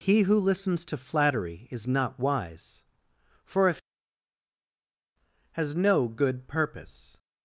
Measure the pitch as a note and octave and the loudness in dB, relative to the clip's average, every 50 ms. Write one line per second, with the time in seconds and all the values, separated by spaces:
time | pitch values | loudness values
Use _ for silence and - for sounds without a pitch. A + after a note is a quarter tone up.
0 | - F#3+ G3+ A3 G3 F3+ G#3+ G#3+ F#3 F#3+ F#3+ - - F#3+ F3+ E3+ - - D#3 C3 | 4 4 4 4 6 4 4 4 4 2 0 0 0 -2 0 -2 -2 -4 -8 -8
1 | - - - D3+ D3 D3 C3 A2+ F#2 E2+ E2+ E2+ A#2 - C3 A2+ G2+ B2 B2+ C3+ | -8 -4 0 2 2 2 2 0 -4 -4 -8 -12 -12 -10 -10 -6 -2 -2 0 0
2 | C3 B2 - - A#2+ C#3+ C#3+ B2 F#2 E2 E2 E2 - - - - _ _ _ _ | 0 -2 -2 -2 -2 0 0 -2 -4 -6 -12 -14 -14 -14 -16 -18 _ _ _ _
3 | _ _ _ _ _ _ _ _ _ - - F#3+ F#3+ F3+ D#3+ - _ _ _ _ | _ _ _ _ _ _ _ _ _ -4 0 2 2 2 0 -2 _ _ _ _
4 | _ _ _ _ _ _ _ _ _ _ _ _ _ _ _ _ _ _ _ _ | _ _ _ _ _ _ _ _ _ _ _ _ _ _ _ _ _ _ _ _
5 | _ _ _ _ _ _ _ _ _ _ _ - D#3+ C#3+ D3 E3+ F#3+ G3+ G3 D#3 | _ _ _ _ _ _ _ _ _ _ _ -4 -4 -2 -2 2 2 4 4 4
6 | B2 A2+ A2+ A2 C#3+ C3 B2+ B2+ B2+ - C#3 D#3+ D#3 - - D#2 D#2 - - - | 2 0 0 0 0 0 0 -4 -8 -4 -2 -2 -2 -2 -4 -14 -14 -14 -16 -16
7 | - - - _ _ _ _ _ | -16 -18 -20 _ _ _ _ _